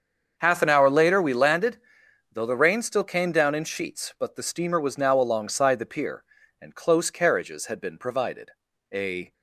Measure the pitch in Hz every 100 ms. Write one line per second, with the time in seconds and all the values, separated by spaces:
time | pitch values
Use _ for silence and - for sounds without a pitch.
0 | _ _ _ _ 170 175 160 147 139 143
1 | 165 196 160 123 139 165 233 233 _ _
2 | _ _ _ 107 113 123 160 220 226 208
3 | 190 180 180 160 143 151 160 - 92 -
4 | - _ 123 - - - 175 175 143 131
5 | 135 135 123 110 104 - 135 123 110 151
6 | 127 - _ _ _ _ - - - 165
7 | 170 - 175 104 82 76 - 110 92 82
8 | 123 127 113 55 - _ _ _ _ 98
9 | 98 90 87 _